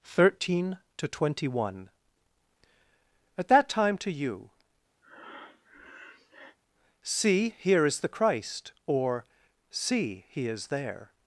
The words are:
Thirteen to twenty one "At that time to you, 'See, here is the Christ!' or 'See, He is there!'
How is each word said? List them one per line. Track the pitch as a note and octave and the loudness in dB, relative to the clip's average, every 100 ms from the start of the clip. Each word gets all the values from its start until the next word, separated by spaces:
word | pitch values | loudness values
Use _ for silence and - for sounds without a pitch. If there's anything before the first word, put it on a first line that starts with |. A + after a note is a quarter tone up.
Thirteen | - - F#3 - - F3 F#3 F3+ _ - | -2 4 4 4 -2 -2 -2 -8 _ -10
to | - | -10
twenty | - D3+ D3+ C#3+ B2 | -2 -2 -2 -4 -2
one | G#2 F#2+ F#2+ _ _ _ _ _ _ _ _ _ _ _ _ _ _ - | -4 -6 -16 _ _ _ _ _ _ _ _ _ _ _ _ _ _ -10
"At | F3+ | 6
that | C4+ C#4 | 6 6
time | - G#3 G3 | 2 2 0
to | G3+ | -4
you, | D3+ C3+ F#2 - _ _ _ _ _ _ - - - - _ _ - - - - - _ - - _ _ _ _ _ | -4 -4 -6 -12 _ _ _ _ _ _ -20 -20 -20 -20 _ _ -20 -20 -20 -20 -20 _ -20 -20 _ _ _ _ _
'See, | - - A3 F#3 A3+ - | -8 0 2 4 0 -2
here | F3+ F#3 D3+ | 2 4 4
is | - | 0
the | - | -6
Christ!' | - A3 B2 - - - _ - | 0 0 0 -6 -12 -14 _ -2
or | C#3 C3 A#2+ - _ _ _ _ | 0 0 -4 -8 _ _ _ _
'See, | - - B3 C3 F#2+ - | -8 -2 0 -2 -6 -10
He | - A#2+ | -6 -4
is | A2 - | -4 -6
there!' | C#3 C3 G2 G#2+ _ | -6 -4 -10 -14 _